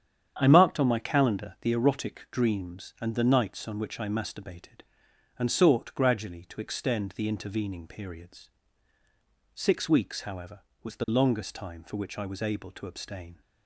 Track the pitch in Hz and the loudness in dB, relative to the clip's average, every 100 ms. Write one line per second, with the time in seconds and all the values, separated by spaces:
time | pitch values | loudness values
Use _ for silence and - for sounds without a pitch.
0 | _ _ _ - 135 160 180 - 131 113 | _ _ _ 2 8 8 8 4 2 2
1 | - 143 131 101 98 - 117 117 135 135 | 0 2 4 2 -4 -4 -2 2 2 2
2 | 117 - - - 120 101 90 92 - _ | -8 -10 -10 0 0 0 -6 -12 -16 _
3 | 113 113 120 131 101 - - 104 104 - | -4 2 4 4 2 -6 -8 -6 -6 -6
4 | 104 107 - - 98 87 - - - _ | -4 -4 -4 -10 -12 -14 -18 -20 -20 _
5 | _ _ _ - 123 - 175 123 - - | _ _ _ -4 -2 4 6 4 0 0
6 | 131 113 104 85 87 - 110 - 135 113 | 0 0 -4 -12 -12 -10 -8 -6 -2 -2
7 | 101 - 107 104 107 107 101 87 85 - | -4 -4 -4 -4 -4 -4 -4 -8 -12 -12
8 | 98 85 87 - - _ _ _ _ _ | -12 -12 -16 -20 -20 _ _ _ _ _
9 | _ _ _ _ _ - - 185 - 151 | _ _ _ _ _ -2 0 0 4 2
10 | 98 - - 92 90 101 _ _ 226 - | 2 -10 -10 -10 -12 -16 _ _ -14 -6
11 | 113 120 135 107 95 - 92 85 - 104 | 0 2 2 0 -6 -12 -12 -12 -10 -8
12 | 98 - 98 98 110 104 92 - 98 - | -6 -6 -8 -4 -4 -4 -8 -12 -12 -12
13 | - 98 87 87 _ _ | -12 -12 -14 -18 _ _